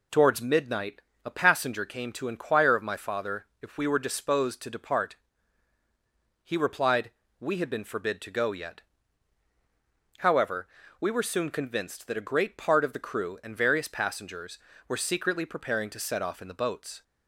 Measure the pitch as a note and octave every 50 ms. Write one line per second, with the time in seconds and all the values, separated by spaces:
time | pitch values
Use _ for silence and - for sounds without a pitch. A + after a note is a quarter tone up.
0 | _ _ - D3 D3 C#3 A#2 - A#2 B2 C#3+ D#3+ C#3+ B2 A#2+ G#2 G2+ G#2 - -
1 | _ _ _ _ _ A#2+ _ - - F3+ E3 - - C3+ A2+ G#2 G2+ - - B2+
2 | B2 A#2+ A#2 - C3+ A#2+ A#2 - - - D3+ D3+ D#3 C#3 B2 A2 G#2+ G#2+ G2+ -
3 | - - G#2 G2+ F#2+ G2+ G2+ G#2 - _ _ _ - A2+ - - D3 D3 C#3+ C#3
4 | C3 B2+ - - - - C#3+ C#3+ C3+ B2 A2+ _ - A#2+ A2+ A2 - - C#3 A#2+
5 | G2 - - _ _ _ _ _ _ _ _ _ _ _ _ _ _ _ _ _
6 | _ _ _ _ _ _ _ _ _ _ E3+ E3 D3+ C3+ - - C#3 B2+ B2+ A#2+
7 | A2+ - _ _ _ _ _ _ B2 C#3+ G3+ F3 E3+ C3 A#2+ A2 G#2 - - G#2+
8 | G2 A2 G2+ F#2 - G#2 F2+ A#2 A#2 A2+ G#2 F2 E2+ E2+ - - _ _ _ _
9 | _ _ _ _ _ _ _ _ _ _ _ _ _ _ _ _ _ _ _ _
10 | _ _ _ - - F#3 E3 C3+ A2 - F#2 F2+ F2+ _ _ - - - - _
11 | - G3 A3+ A#3+ A3 - - F#3 E3+ D3+ - D#3 C#3+ B2 A#2 A2 F#2+ E2+ - -
12 | - - A2+ A2 G#2 - C3+ C#3+ F#3+ - _ - - - D#3 D#3 D3 C3+ - C#3
13 | - - - A#2 F#2 F2 F#2+ - - A2+ A2 G2+ A#2+ B2 C#3+ D#3 D3 - - -
14 | G#2+ G2 - - G#2+ F2+ F#2 F2 E2+ F2+ - - _ - - - _ _ B2 -
15 | - - F3 E3+ - F#3 F3 E3+ D#3+ - - D#3+ - - A#2 A2 G#2+ G#2 - A2+
16 | - - A#2 G2+ F#2+ F2 E2+ - F#2+ F#2 F2+ - A#2+ B2 F#2 - - - - -
17 | _ _ _ _ _